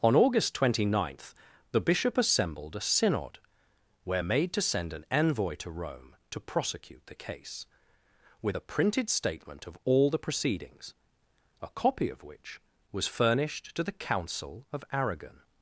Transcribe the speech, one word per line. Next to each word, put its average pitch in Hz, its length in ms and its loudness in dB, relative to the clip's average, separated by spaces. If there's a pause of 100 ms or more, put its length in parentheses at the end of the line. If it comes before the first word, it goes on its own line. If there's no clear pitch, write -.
On 113 120 8
August 233 400 4
twenty 107 440 2
ninth 71 360 -6 (340)
the - 120 2
bishop 180 360 2
assembled 82 580 0
a 104 60 -6
synod 110 560 0 (680)
where 92 200 0
made 127 320 0
to 202 80 0
send 85 320 -2
an 78 180 -10
envoy 123 440 2
to - 140 -10
Rome 73 460 -10 (160)
to - 80 -8
prosecute - 680 -6
the - 80 -16
case, - 500 -10 (760)
with 98 160 0
a 87 60 -4
printed 208 480 2
statement - 560 -4
of 87 100 -12 (100)
all 135 260 6
the 156 80 0
proceedings, - 760 -4 (680)
a - 60 -10
copy 233 400 0
of 65 120 -10
which - 400 -16 (300)
was 95 160 -2
furnished 123 680 2
to - 80 -2
the 170 100 -2
Council 90 800 -4
of 139 200 -6
Aragon. 110 500 -4 (200)